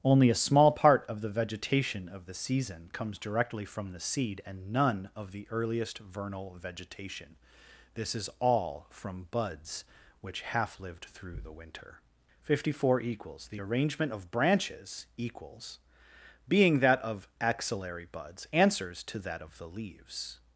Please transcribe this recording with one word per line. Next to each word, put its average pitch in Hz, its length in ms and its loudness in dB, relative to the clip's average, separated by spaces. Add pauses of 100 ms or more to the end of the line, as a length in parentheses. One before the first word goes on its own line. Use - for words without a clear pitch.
Only 135 280 10
a 110 40 4
small 147 360 8
part 147 360 6
of 107 140 -6
the 110 80 -4
vegetation 107 800 -2
of 92 140 -14
the 92 80 -12
season 101 580 -4
comes 107 280 -6
directly 107 460 -2
from 98 260 -8
the 87 80 -12
seed, 107 480 -4
and 98 260 -10
none 117 420 2
of 101 160 -10
the 101 200 -10
earliest 113 480 -2
vernal 98 600 -8
vegetation. 90 760 -12 (580)
This 113 220 -6
is 104 140 -6 (100)
all 92 500 0
from 92 400 -12
buds 90 540 -6 (380)
which 95 200 -10
half - 380 -4
lived 90 260 -14
through 87 380 -12
the 78 80 -14
winter. 80 500 -18 (400)
Fifty 151 280 0
four. 131 320 2
equals 104 500 -8
The 104 100 -8
Arrangement 127 540 0
of 95 180 -10
Branches 120 760 0 (120)
equals, 113 640 -10 (680)
being 180 320 8
that 131 220 6
of 104 260 -8 (140)
axillary 95 680 -2
buds, 82 440 -12
answers 156 520 2
to - 160 -8
that 85 200 -8
of 78 160 -16
the 85 100 -12
leaves. 90 720 -12 (160)